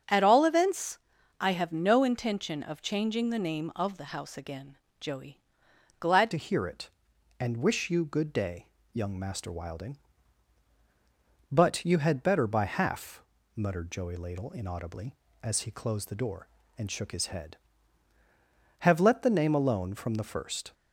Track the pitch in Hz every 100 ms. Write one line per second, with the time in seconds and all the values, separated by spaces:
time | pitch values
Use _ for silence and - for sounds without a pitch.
0 | - 202 196 247 320 330 381 370 - -
1 | _ _ _ _ 190 175 170 160 185 240
2 | 262 240 240 202 - 151 - 151 - 202
3 | 220 220 233 233 170 156 160 - 190 196
4 | 151 147 143 - 139 135 139 139 _ _
5 | - 135 135 - _ _ _ _ _ _
6 | 170 185 - 160 - 175 90 - - _
7 | _ _ _ _ 123 113 165 226 - 170
8 | 156 156 156 123 95 87 - _ _ 120
9 | 101 95 95 95 - 85 85 85 98 143
10 | _ _ _ _ _ _ _ _ _ _
11 | _ _ _ _ _ 139 175 - 175 175
12 | 151 139 180 190 110 110 101 - - -
13 | - - _ _ _ - 101 92 85 -
14 | 87 87 87 90 117 - 95 87 85 -
15 | 117 - _ _ 113 107 - - 117 104
16 | - 101 127 - - _ _ - 101 -
17 | 104 90 - 90 76 - _ _ _ _
18 | _ _ _ _ _ _ _ _ 180 165
19 | 202 247 254 190 156 147 135 104 90 104
20 | 123 110 107 82 - - - _ _